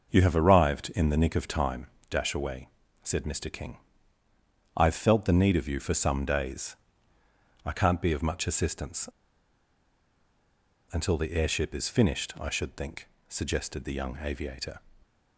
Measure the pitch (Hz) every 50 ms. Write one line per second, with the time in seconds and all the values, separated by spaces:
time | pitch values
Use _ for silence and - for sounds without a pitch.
0 | _ _ - 95 92 87 76 82 80 95 98 90 80 71 71 - - - - 104
1 | 85 76 73 76 82 80 - 87 - - - 82 73 65 64 64 65 - _ _
2 | _ _ - 73 - - - 73 71 69 65 65 67 _ _ _ _ _ _ _
3 | _ - - 80 69 78 71 - - - - - - - - - _ _ _ _
4 | _ _ _ _ _ _ _ _ _ _ _ _ _ _ _ - 82 82 - -
5 | - 113 110 110 101 - 87 90 95 98 90 80 67 71 69 69 - - 82 -
6 | - 80 69 69 69 69 73 71 67 65 - - - - - _ _ _ _ _
7 | _ _ _ _ _ _ _ _ _ _ _ _ _ 78 80 - 107 87 90 87
8 | - 87 78 71 78 80 82 - - - - - 87 78 - - 78 - - -
9 | - - _ _ _ _ _ _ _ _ _ _ _ _ _ _ _ _ _ _
10 | _ _ _ _ _ _ _ _ _ _ _ _ _ _ _ _ _ _ - 85
11 | - - 87 76 80 80 87 82 80 78 - - 78 - - 71 - - - -
12 | 117 80 67 - - - - - 76 73 - - 90 - - - 71 71 - -
13 | - _ _ _ _ _ - - 78 69 76 71 - - - 76 64 76 69 67
14 | 67 65 64 71 73 73 71 - 78 67 65 65 - - - - _ - - -
15 | _ _ _ _ _ _ _